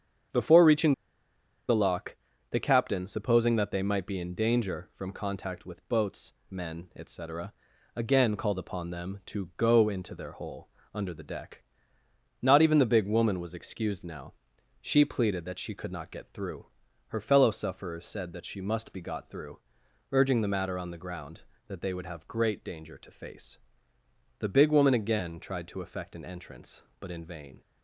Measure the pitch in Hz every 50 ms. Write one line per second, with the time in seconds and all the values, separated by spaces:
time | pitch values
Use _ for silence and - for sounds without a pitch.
0 | _ _ _ _ _ _ - 123 110 - 160 175 175 156 151 147 - 156 135 _
1 | _ _ _ _ _ _ _ _ _ _ _ _ _ - 117 107 101 95 90 90
2 | _ - - _ _ _ _ _ _ _ - 120 - - 135 127 - - 104 92
3 | 90 - - 104 - - 117 120 110 120 120 110 104 - - 95 95 101 101 98
4 | 90 - 98 92 87 90 90 92 110 113 120 123 107 95 85 80 - _ _ _
5 | 95 95 95 - 107 101 98 95 - 95 90 - - 90 87 _ _ _ 120 113
6 | 107 98 - - - - _ _ _ _ 95 92 90 82 80 82 87 - _ -
7 | 85 - - - 82 80 82 85 87 101 _ _ _ _ _ _ _ _ _ 120
8 | 117 107 135 135 127 113 107 - - 107 101 92 90 - - 90 85 85 87 87
9 | 87 92 98 101 _ - - 101 95 85 _ - 113 113 120 117 107 107 101 92
10 | 90 - 92 85 78 73 78 - 85 80 69 71 76 _ _ _ _ _ - 110
11 | 101 90 85 78 76 71 87 73 73 - - - _ _ _ _ _ _ _ _
12 | _ _ _ _ _ _ _ _ - 131 139 147 160 156 156 151 131 110 120 113
13 | 95 101 107 113 113 110 95 90 85 85 82 87 - - - - 110 104 101 -
14 | - 85 78 71 67 - - _ _ _ _ _ _ _ _ _ - - - 147
15 | 147 147 - - 120 107 92 90 82 90 90 - - - 101 - - 98 90 87
16 | 80 - - 76 - _ _ 104 101 90 80 71 - _ _ _ _ _ _ _
17 | _ _ - 110 - - 139 139 135 113 104 - - 95 92 _ 104 90 85 82
18 | - - - 107 92 87 85 87 - - - 101 92 101 110 113 - - - 95
19 | 82 92 80 73 - _ - 92 78 73 73 _ _ _ _ _ _ _ _ _
20 | _ _ 135 135 135 135 131 117 107 101 98 95 95 95 92 90 90 87 87 82
21 | 87 90 87 82 73 73 80 - - - _ _ _ _ 98 87 - 95 92 90
22 | 87 90 87 80 _ - - 113 113 110 104 - _ 98 87 80 80 78 78 -
23 | - - - - - 71 50 - - - - _ _ _ _ _ _ _ _ _
24 | _ _ _ _ _ _ _ _ - 101 95 131 151 151 151 147 143 139 131 113
25 | 104 110 110 104 90 85 82 82 - - 98 90 87 - - 95 87 - - 98
26 | 87 _ - 85 76 78 92 87 - - 65 64 - - - - _ _ _ _
27 | - 87 87 85 82 80 85 78 73 69 65 - _ _ _ _